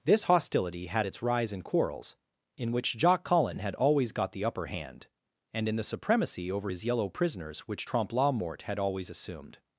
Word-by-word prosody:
This 215 0 +6
hostility 90 - +2
had 110 +4 +1
its 95 - -8
rise 120 -2 +1
in 95 -2 -6
quarrels - - -1 0.4
in 115 -2 -3
which 120 -1 0
Jacques 180 +6 +5
Collin 170 -7 +3
had 100 -2 -4
always 135 -4 +3
got - - -2
the - - -6
upper - - -2
hand, - - -9 0.5
and 110 -1 -1
in 110 - 0
the 110 - -1
supremacy 150 - 0
over 100 0 -3
his 90 +2 -5
yellow 120 -4 +1
prisoners 90 - -3
which - - -6
Trompe 115 - -1
la 135 +4 +4
Mort 90 -11 -4
had 105 -3 -5
always 95 -2 -1
assumed. - - -5
110 Hz, 195 wpm, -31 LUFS, 95-135 Hz, 0.5 s, This